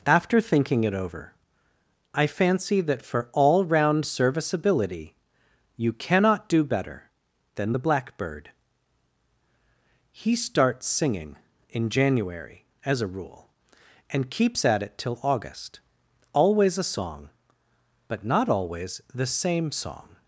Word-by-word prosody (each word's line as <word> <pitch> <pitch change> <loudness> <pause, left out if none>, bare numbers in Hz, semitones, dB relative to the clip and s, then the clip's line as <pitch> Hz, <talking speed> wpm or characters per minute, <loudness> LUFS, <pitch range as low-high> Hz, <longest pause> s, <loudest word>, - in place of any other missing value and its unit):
After 175 +7 +5
thinking 140 - +2
it 105 -3 0
over, 90 -6 -8 0.8
I 150 - +4
fancy 185 +4 +1
that 145 -7 -2
for 120 -1 -4
all 150 +7 +6
round 155 -3 +3
serviceability 140 - -1 0.6
you 115 0 -1
cannot 210 - +3
do 160 -2 +4
better 95 - -6 0.5
than 105 +3 -2
the 130 - -1
blackbird. 125 - -3 1.6
He 230 +2 -1
starts 140 - +1
singing 90 - -1 0.3
in 115 -1 -3
January, 110 -10 0 0.2
as 135 -4 0
a - - -1
rule, 95 -1 -13 0.6
and 135 -2 -3
keeps 230 +8 +1
at 105 -1 +3
it 105 0 -10
till 120 -1 -5
August, 140 -6 -4 0.5
always 195 +4 +4
a - - 0
song, 75 - -6 0.8
but - - -8
not - - +2
always 90 -1 -3
the 130 +1 -3
same 165 +4 -1
song. - - -8
135 Hz, 120 wpm, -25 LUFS, 105-165 Hz, 1.6 s, all